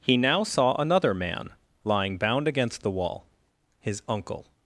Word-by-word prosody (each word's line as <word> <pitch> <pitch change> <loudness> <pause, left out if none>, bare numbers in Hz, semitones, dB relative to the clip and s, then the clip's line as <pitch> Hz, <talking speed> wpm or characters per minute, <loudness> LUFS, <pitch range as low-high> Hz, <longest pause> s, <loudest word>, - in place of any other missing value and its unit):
he 130 -1 +5
now 140 +11 +4
saw 135 - +3
another 165 - +3
man 90 -3 -5 0.3
lying 100 -3 0
bound 120 - +1
against 130 -6 0
the 105 - -1
wall. 90 -3 -4 0.5
His 105 -1 -5
uncle. 105 -5 -6
115 Hz, 155 wpm, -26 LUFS, 100-140 Hz, 0.5 s, he